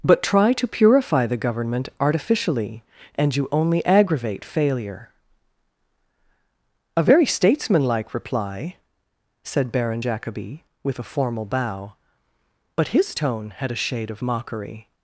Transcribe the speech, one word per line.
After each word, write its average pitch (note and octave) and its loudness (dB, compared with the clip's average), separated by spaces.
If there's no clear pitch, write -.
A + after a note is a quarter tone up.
But C#3+ 4
try G3+ 4
to B3 -2
purify G#3+ 4
the A#2 -2
government A#2 -4
artificially C#3 -2
and C#3+ 0
you C#3 -2
only E3+ 0
aggravate E3 2
failure." A#2+ -4
"A E3+ 4
very C4+ 8
statesmanlike C#3+ 2
reply," A2+ -6
said C3 -2
Baron A#2 -2
Jacobi, A2+ -6
with C#3 -4
a B2 -10
formal A#2 -4
bow, G#2 -4
but D#3+ 0
his E4+ 0
tone A2 -4
had B2+ -6
a A#2+ -4
shade A2+ -4
of G#2 -8
mockery. A2+ -6